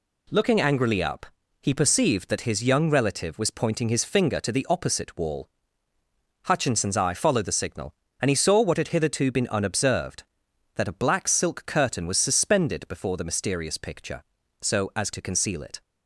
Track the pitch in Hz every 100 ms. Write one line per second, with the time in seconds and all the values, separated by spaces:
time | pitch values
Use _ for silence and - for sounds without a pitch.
0 | _ _ _ 170 220 214 143 139 123 101
1 | 78 67 - _ _ _ - 135 143 -
2 | 220 98 - 107 - 101 123 135 160 147
3 | 107 - 85 78 107 - 113 107 113 117
4 | - 202 165 85 - 120 - 175 - -
5 | - - 80 71 - _ _ _ _ _
6 | _ _ _ _ - 180 147 113 104 101
7 | 90 90 160 123 98 - 90 - 69 _
8 | _ _ 135 139 - 208 214 160 151 170
9 | 156 - 135 127 123 107 101 - 135 104
10 | 65 - _ _ _ _ _ - 104 -
11 | 127 180 - - 175 - - 160 131 -
12 | 85 95 - - - 202 151 76 - 90
13 | 101 90 82 - 107 87 80 - - -
14 | - 65 _ _ _ _ - 104 98 -
15 | 101 - - 92 - 82 65 - _ _